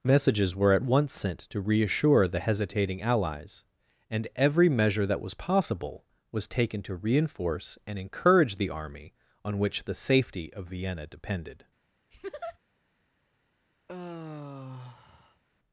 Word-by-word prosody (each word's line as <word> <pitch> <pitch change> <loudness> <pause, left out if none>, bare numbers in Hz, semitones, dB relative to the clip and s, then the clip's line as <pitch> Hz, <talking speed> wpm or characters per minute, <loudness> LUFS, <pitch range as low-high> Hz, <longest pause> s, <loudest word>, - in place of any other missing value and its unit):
Messages 110 -9 +3
were 100 0 +5
at 95 - +4
once 130 +2 +2
sent 95 -4 -3
to 105 - -7
reassure 110 +3 +4
the 90 0 -3
hesitating 100 -2 -2
allies, 95 -11 -2 0.4
and 110 0 -3
every 145 +7 +5
measure 110 - +2
that 100 0 -1
was 95 +3 -6
possible 185 - -2 0.3
was 110 -2 -3
taken 115 -4 -2
to 95 0 -8
reinforce 110 - -2
and 105 -1 -8
encourage 150 - +4
the 100 -2 -3
army 75 -1 -11 0.3
on 105 -1 -4
which 100 -1 -1
the 100 - -5
safety 105 -7 +1
of 100 -4 -11
Vienna 90 -3 -7
depended. 85 +1 -9
100 Hz, 120 wpm, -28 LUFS, 95-120 Hz, 0.4 s, were